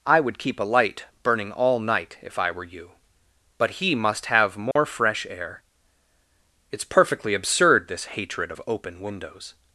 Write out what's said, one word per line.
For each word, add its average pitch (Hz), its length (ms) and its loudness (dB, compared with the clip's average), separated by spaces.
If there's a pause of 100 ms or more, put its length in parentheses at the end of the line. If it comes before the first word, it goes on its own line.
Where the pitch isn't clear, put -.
I 156 140 6
would 120 200 -2
keep 131 200 -4
a 110 40 -2
light 110 420 2 (160)
burning 110 300 0
all 127 280 2
night 107 440 -2
if - 160 -8
I 90 100 0
were 87 140 -8
you. 87 280 -16 (640)
But 113 140 2
he 180 260 0
must 107 300 0
have 104 300 4
more 127 280 0
fresh 110 440 0
air. 90 340 -12 (1080)
It's - 140 -10
perfectly - 500 2
absurd 110 540 4
this 90 160 -8
hatred 87 480 -8
of 82 180 -10
open 92 320 -6
windows." 95 560 -12 (180)